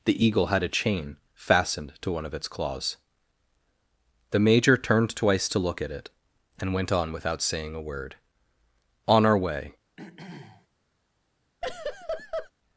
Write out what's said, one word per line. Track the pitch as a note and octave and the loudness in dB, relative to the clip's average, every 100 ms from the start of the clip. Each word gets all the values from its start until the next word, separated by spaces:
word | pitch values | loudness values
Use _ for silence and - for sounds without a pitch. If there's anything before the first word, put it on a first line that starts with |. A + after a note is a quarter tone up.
The | - G2+ | 0 4
eagle | A2+ G#2 E2+ | 4 4 2
had | G2 | 2
a | F2 | 0
chain | - A2 F#2+ C#2+ C#2+ _ | -2 0 -2 -4 -12 _
fastened | _ - F2+ F2+ - D2 - | _ -4 -2 -2 -8 -10 -8
to | - | -6
one | E2+ | -6
of | D#2 | -6
its | D2+ - | -8 -10
claws. | - D2+ C2+ - - _ _ _ _ _ _ _ _ _ _ _ _ _ | -8 -6 -6 -10 -10 _ _ _ _ _ _ _ _ _ _ _ _ _
The | G#2 | 2
major | G#2+ A#2 C3+ B2+ | 6 6 6 4
turned | - A2 A2+ | 4 2 2
twice | - G#2+ F#2+ - | 2 2 2 2
to | G#2+ | 0
look | F2 - | -2 -4
at | - | -8
it, | D2 - _ _ _ _ - | -8 -12 _ _ _ _ -8
and | F#2+ | -4
went | F#2 F#2 | -2 0
on | F#2 E2 | 0 0
without | D#2+ E2 E2 | -4 -4 -2
saying | - E2 D#2 | -4 -4 -6
a | D#2+ | -8
word. | D#2 C#2 C#2 - _ _ _ _ _ _ _ _ - | -8 -10 -10 -14 _ _ _ _ _ _ _ _ 4
On | A2 | 6
our | A2 G#2 | 6 4
way | F2+ D2 C#2 - _ - - - G3 E3 A2+ G#2 _ _ _ _ _ _ _ _ _ _ - F5 D5+ G5 E5+ D#5+ G#5 E5 - _ _ | 2 -4 -8 -16 _ -20 -18 -16 -16 -16 -18 -20 _ _ _ _ _ _ _ _ _ _ -12 -8 -10 -10 -10 -10 -6 -8 -8 _ _